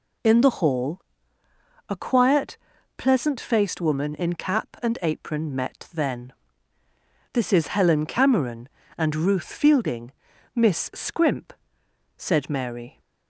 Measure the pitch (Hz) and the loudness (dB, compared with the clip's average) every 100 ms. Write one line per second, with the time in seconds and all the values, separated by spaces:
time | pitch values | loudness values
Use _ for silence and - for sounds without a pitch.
0 | _ _ 220 233 262 - 160 127 131 180 | _ _ 2 6 4 4 0 0 -4 -6
1 | _ _ _ _ _ _ _ _ - 196 | _ _ _ _ _ _ _ _ -10 -8
2 | - 254 247 285 - - _ _ _ - | 0 2 4 2 -2 -14 _ _ _ -4
3 | 262 262 302 254 - 220 202 - 165 139 | 0 2 0 -4 0 0 0 0 0 0
4 | 147 151 170 175 - 196 - - 233 226 | -2 -2 -4 -4 -2 -4 -4 -6 -4 -2
5 | 165 156 - 151 156 131 127 _ - 160 | -2 -4 -6 -4 -4 -4 -6 _ -12 -4
6 | 143 123 127 _ _ _ _ _ _ _ | -4 -4 -12 _ _ _ _ _ _ _
7 | _ _ _ 240 - 180 - 214 175 151 | _ _ _ -4 2 0 0 0 2 2
8 | 151 - 277 220 127 117 123 _ _ - | 0 0 2 2 0 -6 -14 _ _ -2
9 | 156 151 175 196 - - 294 294 180 120 | -2 0 0 0 -4 0 4 4 0 -6
10 | 120 _ _ _ _ - 233 170 - - | -10 _ _ _ _ 2 2 2 -8 -10
11 | - - 330 131 - - _ _ _ _ | -8 0 0 0 -8 -20 _ _ _ _
12 | _ _ - 156 - 139 123 120 120 _ | _ _ -2 -2 0 -6 -6 -8 -14 _
13 | _ _ | _ _